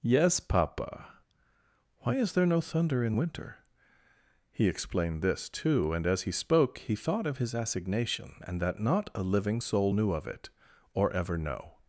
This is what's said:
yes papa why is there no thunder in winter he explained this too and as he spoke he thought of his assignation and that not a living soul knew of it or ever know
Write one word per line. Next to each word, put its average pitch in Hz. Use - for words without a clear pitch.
yes 139
papa -
why -
is 254
there 180
no 170
thunder 156
in 110
winter 147
he 107
explained 85
this 90
too 101
and 82
as 95
he 95
spoke -
he -
thought 196
of 139
his 117
assignation 110
and 87
that 87
not 156
a 95
living 101
soul 98
knew 104
of 76
it -
or 98
ever 87
know 73